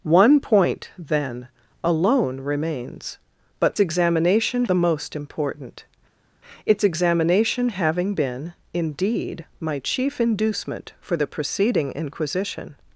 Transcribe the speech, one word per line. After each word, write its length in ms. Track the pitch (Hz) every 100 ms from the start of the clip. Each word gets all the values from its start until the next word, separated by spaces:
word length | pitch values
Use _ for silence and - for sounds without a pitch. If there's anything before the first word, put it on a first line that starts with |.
One 360 | 151 170 226 294
point 520 | - 208 156 - - -
then 520 | 143 151 139 120 123 _ _ _
alone 580 | 165 160 190 269 135 135
remains, 760 | 135 147 160 139 123 - - - _ _ _ _
but 180 | - -
examination 840 | 185 165 170 165 165 208 - 247 233
the 80 | 180
most 400 | 170 151 - 151
important; 720 | 147 - 143 - 131 - - _ _ _ _ _ - -
its 180 | - 208
examination 880 | 202 160 175 170 165 185 226 - 247
having 460 | 180 165 170 190
been, 400 | 175 135 123 165 - _
indeed, 720 | 175 160 143 196 226 117 123 - _
my 180 | 160 147
chief 420 | - - 269 -
inducement 720 | 233 196 220 208 - 113 - -
for 180 | - 160
the 80 | 143
preceding 680 | - 147 - 214 196 139
inquisition. 840 | - 156 - 151 180 202 - 120 143 -